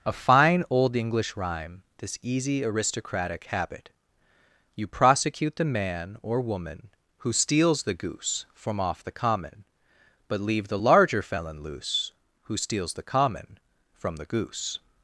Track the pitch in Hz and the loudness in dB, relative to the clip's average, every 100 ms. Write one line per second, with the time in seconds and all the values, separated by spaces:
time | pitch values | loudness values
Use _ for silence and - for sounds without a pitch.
0 | - - - 131 156 180 - 127 127 120 | -4 -2 6 8 8 4 2 2 4 2
1 | 113 113 104 - 90 80 80 90 _ - | 0 -2 -2 -4 -4 -4 -8 -14 _ -14
2 | 101 - 120 131 135 139 117 107 104 - | -12 -8 -4 -2 -2 -2 0 0 -2 -4
3 | - 98 87 85 - 101 82 - - _ | -4 -4 -4 -6 -4 -2 -2 -8 -18 _
4 | _ _ _ _ _ _ _ - 104 - | _ _ _ _ _ _ _ -8 -8 4
5 | 127 139 151 - 151 - 160 113 95 87 | 6 6 2 -2 -4 0 0 0 -2 -4
6 | 87 107 107 117 117 98 80 76 - _ | -8 -10 -4 -2 -2 -4 -6 -10 -16 _
7 | _ _ 120 117 - 151 170 147 - 90 | _ _ -2 0 2 4 4 2 -2 -4
8 | 92 - - - - _ - 104 90 80 | -6 -6 -6 -6 -8 _ -4 -2 -2 -2
9 | - - 117 107 78 107 - _ _ _ | -10 -2 0 0 -4 -14 -20 _ _ _
10 | _ _ _ 104 104 110 104 101 113 180 | _ _ _ -2 0 0 0 0 6 6
11 | 185 107 - 92 82 76 76 69 - - | 6 2 -2 -6 -6 -10 -10 -10 -4 -4
12 | - _ _ _ - 107 - 107 85 - | -4 _ _ _ -8 -6 -2 -2 -4 -8
13 | - 131 139 87 - - _ _ _ _ | -2 0 0 -2 -12 -20 _ _ _ _
14 | 95 78 76 113 92 - - - _ _ | -6 -6 -4 -2 -2 -6 -10 -10 _ _